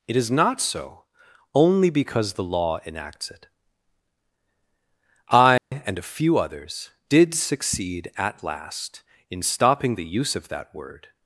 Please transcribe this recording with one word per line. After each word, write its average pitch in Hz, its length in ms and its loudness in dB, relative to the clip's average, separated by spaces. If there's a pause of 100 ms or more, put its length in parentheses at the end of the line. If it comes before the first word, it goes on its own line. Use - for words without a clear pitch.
It 120 80 -4
is 120 160 2
not 175 280 2
so, - 440 -8 (500)
only 180 360 4
because 123 440 -2
the 101 100 -6
law 85 420 -2
enacts 78 440 -12
it. - 180 -20 (1800)
I 127 560 6
and 95 140 -4
a - 80 -12
few 160 300 0
others 76 520 -6 (180)
did 165 260 6
succeed 90 840 -4
at 98 260 -4
last 78 600 -10 (260)
in 92 120 -10
stopping 127 540 2
the 87 100 -10
use 104 300 -4
of 90 140 -10
that - 240 -12
word. 69 360 -16 (160)